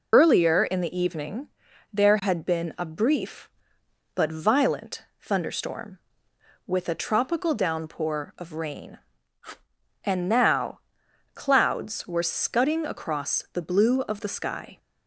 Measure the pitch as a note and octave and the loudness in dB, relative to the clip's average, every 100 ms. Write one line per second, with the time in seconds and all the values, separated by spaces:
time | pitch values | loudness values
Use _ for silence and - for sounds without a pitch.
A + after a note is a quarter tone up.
0 | _ A#3+ E4 G#3+ E3 E3 G#3+ F3+ F3 F3+ | _ 6 8 6 6 4 2 -2 -2 0
1 | F3+ E3+ D3+ G#3+ D4 _ _ - _ G3+ | 0 -2 -6 -8 -10 _ _ -20 _ 2
2 | G3+ G#3 G3+ F3 E3+ E3+ E3+ - E3+ D#3+ | 4 4 2 0 0 0 -2 -4 -8 0
3 | A#3 D4 - - - _ _ _ _ _ | 2 2 -2 -10 -20 _ _ _ _ _
4 | _ - D#3 D#3+ E3+ C#4 A3 C#3 - - | _ 0 0 2 2 4 2 0 -6 -14
5 | _ _ - F#3+ E3+ - - - - F3+ | _ _ -4 -2 -2 -6 -8 -8 -12 -16
6 | _ _ _ _ _ _ - F#3 F3+ E3 | _ _ _ _ _ _ -4 -2 -2 -4
7 | - A3 C4 E4 E4+ A#3+ F3+ D#3+ D#3 - | 0 0 0 -2 0 0 0 -2 -6 -4
8 | D#3+ D3+ F#3 - E3+ D#3+ D#3 B2 E2+ - | -2 -2 -6 -12 -10 -6 -6 -8 -12 -18
9 | _ _ _ _ - - _ _ _ _ | _ _ _ _ -18 -18 _ _ _ _
10 | - F#3 F3+ A#3+ F#3+ C3+ B2 - _ _ | -2 -2 2 2 4 2 -2 -10 _ _
11 | _ _ _ - - C4+ C#3 F#2+ G#3+ - | _ _ _ -8 2 4 4 0 -6 -10
12 | - E3+ E3+ - - A#3 C4+ D#4+ D#4+ - | -4 -2 -2 -6 -2 0 0 0 -4 -8
13 | - D3+ C#3 - - - E3+ F3+ A3+ C4 | -4 -4 -4 -6 -6 -8 0 2 4 2
14 | - G#3 G3+ - C#3+ - - - _ _ | -2 -4 -6 -6 -6 -6 -10 -20 _ _